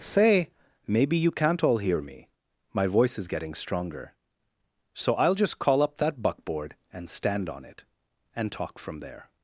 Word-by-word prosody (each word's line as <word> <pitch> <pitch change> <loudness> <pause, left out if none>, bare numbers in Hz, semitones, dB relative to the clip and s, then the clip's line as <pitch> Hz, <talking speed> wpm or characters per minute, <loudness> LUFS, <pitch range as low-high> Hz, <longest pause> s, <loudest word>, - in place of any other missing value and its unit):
Say, 200 -5 +5 0.4
maybe 130 +10 +3
you 170 0 +3
can't 165 +1 0
all 120 - +5
hear 95 -6 0
me; 70 -2 -16 0.5
my 95 0 +1
voice 120 +5 +3
is 95 - -4
getting 80 -3 -6
stronger, 90 0 -6 0.8
so - - +2
I'll 175 +4 +3
just 210 -1 +1
call 140 +1 +4
up 150 0 -2
that 150 -6 -2
buckboard 75 -6 -4 0.2
and 85 -1 -11
stand 100 0 -2
on 80 - -9
it, - - -20 0.5
and - - -3
talk - - -7
from 75 - -10
there." - - -15
110 Hz, 170 wpm, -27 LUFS, -, 0.8 s, Say